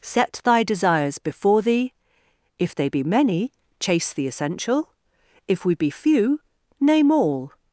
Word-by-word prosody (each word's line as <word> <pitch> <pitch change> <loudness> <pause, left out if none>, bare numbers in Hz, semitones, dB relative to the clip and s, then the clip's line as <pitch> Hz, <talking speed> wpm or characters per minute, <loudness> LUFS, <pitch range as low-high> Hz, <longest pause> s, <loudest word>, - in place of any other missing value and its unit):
'Set 245 0 -1
thy 235 -1 +5
desires 170 -9 +1
before 200 +8 +1
thee. 240 +3 0 0.7
If 175 -2 -2
they 145 -2 -1
be 140 -1 -2
many, 220 - +1 0.3
chase 170 -4 +1
the 140 -2 -4
essential: 180 - -3 0.5
if 190 -2 -2
we 175 -1 +2
be 150 -2 -1
few, 290 - +1 0.4
name 295 +1 +5
all. 145 - +1
200 Hz, 140 wpm, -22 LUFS, 155-255 Hz, 0.7 s, thy